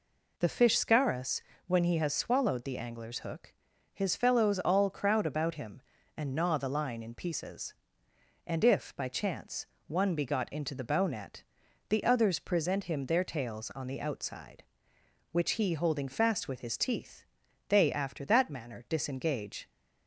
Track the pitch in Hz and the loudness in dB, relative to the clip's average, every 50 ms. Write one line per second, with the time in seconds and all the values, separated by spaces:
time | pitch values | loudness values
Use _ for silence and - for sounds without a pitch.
0 | _ _ _ _ _ _ _ _ - 165 - - 247 226 - - - - 226 247 | _ _ _ _ _ _ _ _ 0 0 4 4 4 4 4 2 2 4 4 4
1 | 277 214 131 127 131 - - - - _ - - _ - 180 180 175 175 175 160 | 4 2 0 -2 -4 -6 -6 -8 -8 _ -20 -20 _ 0 2 4 4 4 2 2
2 | 160 147 - - - - 240 277 269 190 131 123 - 139 131 - 117 120 117 117 | 2 0 0 -2 0 0 2 2 2 2 0 0 -2 -4 -4 -4 -4 -6 -6 -8
3 | 113 113 120 - - 101 117 - - - _ _ _ _ _ _ _ _ _ - | -8 -8 -8 -8 -6 -8 -8 -8 -12 -20 _ _ _ _ _ _ _ _ _ -4
4 | 196 185 - - - 247 254 240 220 208 202 180 - 160 190 196 202 196 - - | -2 -2 0 2 2 4 4 6 4 4 2 0 2 2 4 4 4 2 0 0
5 | - 196 214 220 185 151 127 151 160 165 - 147 117 104 98 131 _ _ _ _ | 0 2 2 2 0 0 0 0 0 0 -2 -4 -8 -10 -10 -16 _ _ _ _
6 | _ _ _ - 151 139 131 151 170 180 165 143 139 131 139 147 151 135 117 113 | _ _ _ -6 -4 -2 0 0 2 2 2 0 0 0 0 0 -2 -2 -4 -6
7 | 113 113 117 - - - 160 - - 90 87 - - - - _ _ _ _ _ | -8 -8 -10 -6 -6 -4 -4 -4 -8 -8 -10 -10 -12 -12 -14 _ _ _ _ _
8 | _ _ _ _ _ _ _ _ _ - 165 160 185 240 208 127 - - - - | _ _ _ _ _ _ _ _ _ -4 0 4 6 6 6 4 0 -10 -8 -6
9 | 135 127 - - - 196 147 104 - - - - - _ _ _ _ - 151 180 | -6 -4 -4 -2 -2 -2 -4 -4 -8 -10 -10 -12 -12 _ _ _ _ -4 0 0
10 | 196 196 170 147 143 123 143 131 123 - - 151 147 - 143 131 123 117 143 165 | 2 2 2 0 0 0 0 -2 -2 -2 -4 -6 -6 -4 -6 -6 -2 0 2 2
11 | 196 175 127 107 101 - - - _ _ _ _ _ _ _ _ _ _ 214 214 | 2 0 -2 -4 -8 -10 -14 -20 _ _ _ _ _ _ _ _ _ _ 0 2
12 | - - 247 220 233 196 170 - _ - 180 170 151 170 190 202 - - 160 143 | 4 2 4 4 4 2 2 -2 _ 0 0 0 2 0 -2 -2 0 -2 -2 -2
13 | 135 131 160 175 185 - - 160 131 117 110 107 113 - - 127 131 127 139 - | 0 0 0 0 0 0 -2 -2 -2 -2 -4 -6 -8 -8 -8 -6 -6 -6 -4 -4
14 | - 151 135 - - - - - 78 - - - - _ _ _ _ _ _ _ | -4 -4 -4 -4 -8 -10 -8 -10 -12 -14 -18 -20 -20 _ _ _ _ _ _ _
15 | _ _ _ _ _ _ - 175 170 - - - 214 185 170 139 170 165 151 139 | _ _ _ _ _ _ 0 0 0 0 0 0 2 0 2 2 2 0 2 0
16 | 139 131 - - 220 226 214 - - - 131 - - 117 - - - - 247 143 | -2 -4 0 2 2 2 2 -2 -4 -6 -6 -6 -4 -8 -4 -2 0 0 0 -2
17 | - - - - - _ _ _ _ _ _ _ _ _ 202 208 175 143 - 147 | -4 -10 -20 -20 -20 _ _ _ _ _ _ _ _ _ 4 6 6 4 2 -2
18 | 143 135 - - 139 139 208 254 254 202 151 123 113 120 117 - - _ 160 151 | -4 -6 -6 -10 0 4 4 4 4 2 -4 -8 -8 -10 -12 -14 -4 _ -2 -2
19 | - - 135 131 123 160 143 113 104 101 - - - _ _ _ _ _ _ _ | -2 -4 -4 -2 0 0 0 0 -4 -6 -10 -12 -14 _ _ _ _ _ _ _
20 | _ | _